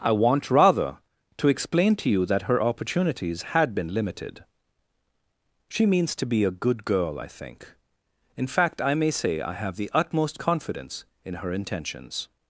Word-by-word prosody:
I 115 - +3
want, 120 +6 +3
rather, 70 - +5 0.4
to 145 - +1
explain 175 +8 +3
to - - -1
you 95 -3 +2
that 100 +1 0
her 125 -2 +1
opportunities 120 - -2
had 160 -10 +3
been 85 -1 -4
limited. 105 -5 -5 1.2
She 220 0 +1
means 180 -5 +2
to 135 - -3
be 115 -3 +1
a 100 - +3
good 110 +4 -2
girl, 95 -5 -1
I - - -9
think: - - -15 0.6
in 130 - -3
fact, 170 +6 +1
I 140 - +1
may 155 +1 +2
say 80 - -1
I 90 - -5
have 95 -1 -6
the 105 -1 -5
utmost 155 -1 0
confidence 170 -2 -4 0.2
in 90 -1 -8
her 90 +1 -6
intentions. 75 - -6
115 Hz, 170 wpm, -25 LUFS, 95-155 Hz, 1.2 s, rather